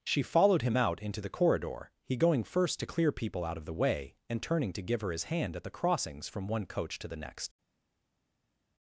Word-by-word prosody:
She 140 - +2
followed 175 +6 +6
him 125 -2 +1
out 125 -4 +2
into 105 0 -5
the 100 - -5
corridor, - - +1
he 130 - -2
going 160 -5 +5
first 180 +6 +1
to - - -2
clear 165 -3 +2
people 105 -8 -4
out 85 0 -3
of 80 - -11
the 80 - -6
way 70 -3 0
and 115 -1 -2
turning 150 - 0
to 100 - -5
give 115 +4 -1
her 95 -4 -1
his 80 0 -2
hand 165 -1 -2
at - - -7
the - - -7
crossings 130 - -1
from 100 -2 -6
one 110 -2 -1
coach - - -5
to - - -7
the - - -8
next. - - -7
115 Hz, 225 wpm, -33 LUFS, -, -, followed